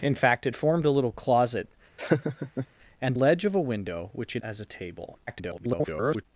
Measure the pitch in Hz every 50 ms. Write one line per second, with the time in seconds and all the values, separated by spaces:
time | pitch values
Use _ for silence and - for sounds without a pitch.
0 | - 143 135 - - 123 123 - - 131 117 - - 151 160 170 156 151 139 139
1 | 131 117 104 - - 139 123 120 123 120 120 101 - _ _ _ - _ _ -
2 | - - 165 - - 156 131 - 143 135 _ 139 131 _ _ _ - - _ _
3 | 131 127 127 123 131 143 175 170 196 208 190 196 160 127 113 101 95 90 85 85
4 | 87 101 - - 117 - - 120 117 113 104 107 104 _ - - 92 87 - -
5 | - - - _ _ - - - 92 92 - - - 120 107 85 151 - 78 78
6 | 107 139 156 208 - _ _